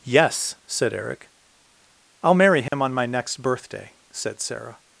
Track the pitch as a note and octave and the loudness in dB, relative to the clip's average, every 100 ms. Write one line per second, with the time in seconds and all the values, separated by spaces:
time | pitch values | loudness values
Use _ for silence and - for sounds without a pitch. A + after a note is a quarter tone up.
0 | B2+ D3 D3 - - - - - A#2 G#2 | 4 4 4 0 -8 -10 -10 -4 -2 -2
1 | A2+ - - _ _ _ _ _ _ _ | -8 -10 -14 _ _ _ _ _ _ _
2 | _ _ E3+ F3+ G3 D#3+ B2 C#3+ C3+ B2+ | _ _ 2 6 6 4 0 -2 -2 -2
3 | A#2+ B2 - - B2+ B2 - G2+ G2+ _ | -2 -4 -6 -6 -4 -4 -6 -16 -16 _
4 | _ - A2 - - A2+ A2+ A2+ _ _ | _ -10 -8 -8 -10 -10 -12 -18 _ _